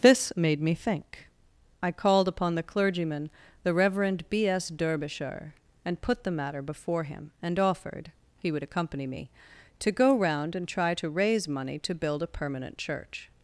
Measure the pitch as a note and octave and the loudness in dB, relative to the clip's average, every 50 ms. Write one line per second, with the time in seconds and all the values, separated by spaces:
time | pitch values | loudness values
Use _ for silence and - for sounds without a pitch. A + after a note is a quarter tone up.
0 | - B3 C4 - - - - F3 E3+ D#3 D3+ D3 D#3 D#3+ E3+ - - A#3+ G3 D3 | 10 10 8 8 4 -4 0 2 2 2 4 2 2 0 0 0 0 -2 -2 -2
1 | - _ - - - - _ _ _ _ _ _ _ _ _ _ - F3+ E3+ - | -4 _ -20 -20 -20 -20 _ _ _ _ _ _ _ _ _ _ -4 -4 -4 2
2 | - G3+ G3 G3 F#3+ F#3 F3 - F#3 F3 E3+ E3 E3 - - G#3 G3 G3 F3+ F3 | 4 6 6 6 4 2 0 0 -2 0 0 -2 -4 -2 0 0 0 2 0 0
3 | E3+ D#3+ D3+ D3 D3+ D3+ - - - - - - - F3+ E3+ F3 F#3+ G3 F#3+ G3+ | -2 -2 -4 -4 -6 -8 -10 -16 -20 -20 -20 -4 -2 0 2 4 4 4 2 2
4 | G3+ G3 F#3+ E3 - - G#3+ G#3+ A3 G3 F#3 F#3 - - D#3+ D3+ E3+ D#3+ D#3+ D3+ | 0 0 0 -2 -4 -4 0 0 2 2 0 0 -2 -6 -4 -2 0 0 0 -2
5 | D3 D3+ - - D3 C3 - - - D3+ - _ _ _ _ _ _ F3 F3 - | -4 -6 -6 -6 -8 -8 -8 -10 -12 -14 -18 _ _ _ _ _ _ -6 -6 -4
6 | - - B3 - - F#3+ F3 D3+ C#3 C#3+ C#3 C#3+ C#3 D3 D3 - - - E3+ E3 | -2 -2 -2 -2 -2 -4 -2 -2 -4 -4 -6 -6 -8 -8 -10 -8 -4 -2 -2 -2
7 | D#3+ C#3+ D3+ - - D3 _ _ - E3+ F3 F#3+ F#3+ F#3+ F3+ - - - - - | -2 -6 -8 -12 -14 -16 _ _ -4 -2 0 2 2 2 2 -2 -6 -12 -12 -12
8 | E3 E3 - _ _ _ _ _ - F3 D3+ D3 C#3+ - - F3+ E3+ D#3+ - C#3 | -14 -14 -20 _ _ _ _ _ -4 -2 -2 -2 -4 -4 -4 -4 -4 -2 -4 -6
9 | C3+ C3 C3 - - - _ - - - - - - - _ _ - G#3+ F#3 - | -6 -6 -8 -8 -10 -12 _ -20 -20 -20 -20 -20 -20 -20 _ _ -2 -2 2 4
10 | B3+ C4 C4+ A3+ F#3+ E3 D3+ D3 D3 E3 E3+ F#3 F3 - - G3 F3 E3+ F3 - | 6 6 6 4 4 2 2 0 -2 -2 -4 -6 -6 -4 -2 0 0 0 0 -2
11 | - D#3+ D3+ F3+ G3+ G#3+ A3+ A3 E3+ D#3 C#3+ C3+ C3+ C3+ C#3 D3+ - - F3+ D#3 | -4 -2 0 2 2 2 2 0 0 -2 -4 -4 -4 -6 -8 -6 -6 -6 -4 -2
12 | E3 D3+ D3 D3 E3+ - - - D3+ C#3+ C#3 C3 B2+ - - - - - D3+ - | -2 -2 -2 -2 -4 -6 -6 -6 -6 -4 -4 -6 -8 -10 -10 -10 -8 -8 -8 -8
13 | - _ - - - - _ _ | -8 _ -16 -16 -16 -18 _ _